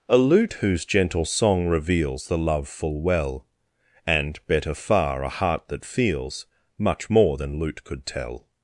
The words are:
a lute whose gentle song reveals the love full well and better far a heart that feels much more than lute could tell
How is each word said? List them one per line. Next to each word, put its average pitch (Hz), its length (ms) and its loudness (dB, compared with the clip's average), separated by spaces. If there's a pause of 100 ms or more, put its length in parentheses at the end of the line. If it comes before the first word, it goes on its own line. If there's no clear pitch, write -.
a 120 80 6
lute 160 360 4
whose 92 300 0
gentle 87 420 0
song 92 420 2
reveals 80 600 0
the 87 100 -2
love 78 300 -2
full 78 340 -6
well 78 440 -2 (600)
and 78 420 -2
better 76 260 0
far 73 500 0
a 67 60 -4
heart 85 380 -2
that 67 180 -10
feels 78 640 -4 (320)
much 101 300 -2
more 101 280 4
than 71 240 -6
lute 80 240 -4
could 67 220 -10
tell 62 420 -8 (160)